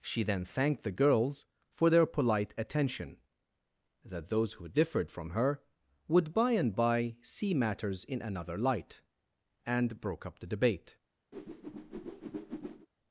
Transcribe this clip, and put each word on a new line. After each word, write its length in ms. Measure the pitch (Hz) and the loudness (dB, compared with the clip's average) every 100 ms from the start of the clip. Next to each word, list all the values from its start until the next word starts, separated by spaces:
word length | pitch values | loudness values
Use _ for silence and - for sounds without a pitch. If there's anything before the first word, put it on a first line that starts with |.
She 220 | - 117 | -4 -2
then 200 | 107 98 | 0 0
thanked 400 | 90 - 143 147 | -2 0 0 0
the 80 | 107 | -4
girls 540 | 92 143 120 127 143 - _ _ | 2 4 4 2 -4 -12 _ _
for 180 | - 165 | 2 6
their 180 | 165 165 | 6 4
polite 460 | - 123 107 104 - | 2 2 2 -2 -6
attention, 600 | 110 151 139 - 76 71 _ _ _ _ _ _ _ _ | -4 0 0 -2 -10 -12 _ _ _ _ _ _ _ _
that 260 | - 90 80 | -8 -8 -2
those 240 | 110 113 | 0 0
who 140 | - 82 | -4 -2
differed 440 | 117 160 107 85 | 2 2 0 -2
from 200 | - 82 | -6 -6
her 320 | 92 131 143 _ _ _ _ - | 0 0 -2 _ _ _ _ 2
would 260 | 170 156 | 2 2
by 180 | 220 247 | 0 2
and 240 | 226 127 | 4 2
by 420 | 98 117 117 120 113 | 2 2 2 0 -4
see 320 | - - 202 | -6 -2 0
matters 500 | 165 113 98 104 92 | 2 2 0 -2 -4
in 180 | - 127 | -4 -6
another 360 | 110 92 82 87 | -4 -4 -4 -2
light, 460 | 127 110 - - _ _ _ _ _ _ | 0 0 -4 -18 _ _ _ _ _ _
and 380 | - 123 120 113 | -2 0 0 -2
broke 240 | 107 85 | -6 -6
up 140 | 90 - | -8 -10
the 80 | 87 | -6
debate. 500 | 101 123 92 - - _ _ _ - - - - - - - - - - - - - - - - _ _ | 2 2 0 -10 -20 _ _ _ -16 -14 -14 -14 -14 -14 -12 -12 -12 -10 -10 -10 -10 -10 -14 -20 _ _